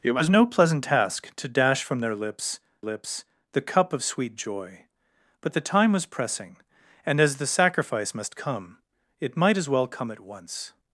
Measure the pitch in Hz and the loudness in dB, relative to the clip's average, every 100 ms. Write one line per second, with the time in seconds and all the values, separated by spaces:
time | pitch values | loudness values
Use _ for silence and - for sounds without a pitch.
0 | - - 165 196 240 - 165 156 - 139 | 0 2 4 6 6 4 4 4 2 2
1 | 95 - - - 135 127 131 135 - 127 | 2 -4 -12 -14 -2 2 2 2 -2 -4
2 | 113 107 107 - - - _ _ 107 107 | -2 -4 -6 -6 -10 -10 _ _ -8 -8
3 | - - - _ _ 139 - 190 180 139 | -8 -12 -14 _ _ -4 0 0 2 -2
4 | - - 120 107 110 98 92 92 _ _ | -6 -4 -6 -6 -8 -8 -10 -16 _ _
5 | _ _ _ _ 165 160 - 196 220 196 | _ _ _ _ -4 -4 2 4 4 2
6 | - - 117 - 95 - _ _ _ _ | -2 -6 -6 -6 -10 -18 _ _ _ _
7 | - 147 151 135 143 - 180 180 - 113 | -2 4 4 2 -2 2 2 2 -2 -4
8 | 104 110 104 - 147 113 90 - _ _ | -4 -6 -10 -8 -8 -8 -10 -20 _ _
9 | _ _ 135 165 185 196 143 135 123 - | _ _ -6 2 2 2 2 0 0 -4
10 | 120 110 95 101 87 - - _ _ | -8 -8 -14 -16 -14 -14 -14 _ _